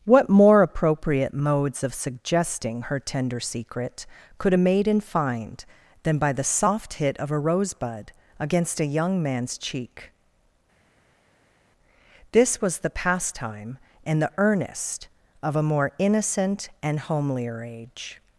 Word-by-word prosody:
What 260 +5 +7
more 205 +1 +10
appropriate 155 -4 0
modes 140 -1 -1
of 135 -3 -3
suggesting 140 -3 -3
her 140 +3 -4
tender 125 -2 -4
secret 120 +1 -7 0.3
could 195 -2 +2
a - - +5
maiden 200 +4 +3
find 130 - -4 0.4
than 160 -2 +1
by 145 -1 +2
the 135 +1 -4
soft 210 +7 +1
hit 140 -3 -2
of 145 +2 -5
a 150 - 0
rosebud 150 - -3 0.3
against 170 +3 -1
a 160 - +1
young 165 +5 -1
man's 125 -4 -3
cheek? 125 -6 -9 2.2
This 235 +1 +5
was 185 -7 0
the 165 - -4
pastime 125 -10 -3 0.3
and 155 0 0
the 150 - 0
earnest 200 - 0 0.3
of 155 +1 -3
a 155 - +2
more 145 -2 +1
innocent 200 0 0
and 150 0 -1
homelier 130 -6 -4
age. 115 +1 -13
150 Hz, 130 wpm, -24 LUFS, 130-180 Hz, 2.2 s, more